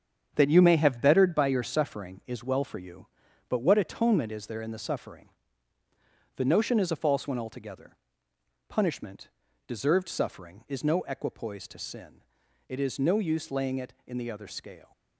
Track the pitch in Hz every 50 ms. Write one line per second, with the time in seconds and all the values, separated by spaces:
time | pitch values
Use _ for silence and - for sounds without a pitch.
0 | _ _ _ _ _ _ _ - 143 143 151 175 185 175 170 151 160 143 123 117
1 | 117 139 165 190 190 180 160 151 143 139 135 127 117 - - 156 143 - - 104
2 | 95 90 95 - _ - 123 110 117 127 127 135 139 - - 98 90 92 87 85
3 | - _ _ _ _ _ _ _ _ _ 127 120 120 160 208 214 185 - - -
4 | 226 240 226 165 117 107 110 107 104 - 113 110 113 113 113 110 - - 147 123
5 | - 104 85 80 82 95 _ _ _ _ _ _ _ _ _ _ _ _ _ _
6 | _ _ _ _ _ _ _ - 127 131 156 208 220 - 247 220 190 170 165 -
7 | - 151 139 131 - - 131 123 113 110 - 123 104 104 98 - - - _ _
8 | _ _ _ _ _ _ _ _ _ _ _ _ _ _ - 214 202 170 - -
9 | - 95 98 - - _ _ _ _ _ _ _ _ - 120 104 - 143 165 185
10 | 185 - - - 131 98 - - 87 85 87 101 - _ 139 127 - 147 160 180
11 | - - 135 _ - 131 _ - - 110 101 98 - - - - - - - 113
12 | 92 78 - - _ _ _ _ _ _ _ _ _ _ 131 131 139 131 - -
13 | 135 160 196 220 202 160 160 160 - - 139 135 135 131 131 131 127 - - _
14 | _ - 123 123 120 120 107 101 104 92 - - - 104 95 82 - _ _ _
15 | _ _ _